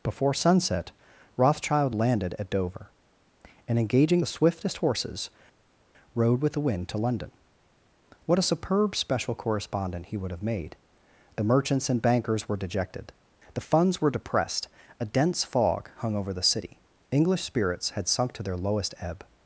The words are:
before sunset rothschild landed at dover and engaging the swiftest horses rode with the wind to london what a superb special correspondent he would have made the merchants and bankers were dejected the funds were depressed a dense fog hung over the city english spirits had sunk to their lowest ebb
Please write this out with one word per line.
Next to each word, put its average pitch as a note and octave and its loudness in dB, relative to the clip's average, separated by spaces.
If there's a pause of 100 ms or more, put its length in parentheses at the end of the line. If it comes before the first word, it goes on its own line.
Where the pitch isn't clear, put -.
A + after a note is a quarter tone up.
before C3+ 0
sunset E3+ 2 (460)
rothschild C#3+ 2
landed G#2+ 0
at G2 -6
dover F#2 -4 (800)
and A#2 0
engaging C#3+ 4
the D#3 0
swiftest - 0
horses - -4 (840)
rode A#2+ 2
with D3 0
the D3 0
wind G#2 -2
to - -4
london A2+ -2 (920)
what F3 4
a F#3 0
superb G3 0
special - -2
correspondent G2 -4
he G#2+ -6
would F#2+ -6
have E2+ -8
made G#2+ -4 (600)
the A2 -2
merchants C3 2
and A#2+ 0
bankers A#2 2
were G#2 0
dejected F#2 -6 (420)
the A2+ -4
funds F3 2
were D3+ 4
depressed - -2 (300)
a A#2+ -2
dense C#3 0
fog G2 0
hung A2 -2
over G2 -4
the F2+ -4
city - -2 (300)
english E3 2
spirits F#2 0
had - -4
sunk B2 0
to - -12
their G2 -4
lowest G2 -2
ebb F2+ -8 (220)